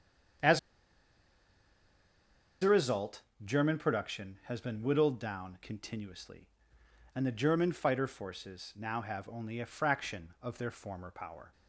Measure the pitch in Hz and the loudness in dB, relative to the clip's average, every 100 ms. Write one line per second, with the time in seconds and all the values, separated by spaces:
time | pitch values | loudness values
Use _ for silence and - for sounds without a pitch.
0 | _ _ _ _ 147 160 _ _ _ _ | _ _ _ _ 4 4 _ _ _ _
1 | _ _ _ _ _ _ _ _ _ _ | _ _ _ _ _ _ _ _ _ _
2 | _ _ _ _ _ _ 190 208 127 104 | _ _ _ _ _ _ 6 6 6 0
3 | 107 - _ _ 101 143 151 156 156 110 | 0 -8 _ _ 0 4 4 2 2 2
4 | - - 98 98 - 120 131 107 120 147 | -2 -8 -10 -14 -8 -6 -4 -4 2 4
5 | 151 117 110 98 92 90 - 107 - 113 | 4 2 -6 -6 -8 -12 -12 -10 -8 -8
6 | 101 92 - 95 - _ _ _ _ _ | -8 -14 -16 -18 -20 _ _ _ _ _
7 | - 131 131 110 143 165 175 - 147 127 | -10 0 0 4 4 6 2 2 2 2
8 | 135 - 98 90 98 92 - 101 110 117 | -2 -4 -10 -8 -12 -12 -14 -8 -4 -4
9 | 110 98 - 117 113 117 120 - 151 139 | -4 -8 -8 -10 -6 -6 -8 0 2 2
10 | - 98 82 - 120 - 120 - 107 92 | 0 -8 -12 -10 -10 -6 -6 -6 -10 -10
11 | 90 - 87 80 - _ | -10 -12 -12 -12 -18 _